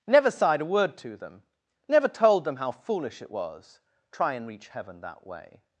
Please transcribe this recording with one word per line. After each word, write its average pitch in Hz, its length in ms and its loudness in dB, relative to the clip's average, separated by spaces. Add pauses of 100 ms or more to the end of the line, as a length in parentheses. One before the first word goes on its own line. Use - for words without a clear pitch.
Never 269 240 6
sighed 156 300 2
a 151 40 -2
word 190 320 0
to 113 180 -12
them; 92 280 -16 (440)
never 285 200 4
told 208 360 4
them 143 140 -4
how 131 140 -4
foolish 160 500 -6
it - 100 -14
was 82 480 -10 (320)
try 156 220 -2
and 117 140 -8
reach 107 200 -14
heaven 95 340 -14
that - 240 -14
way. 87 360 -16 (180)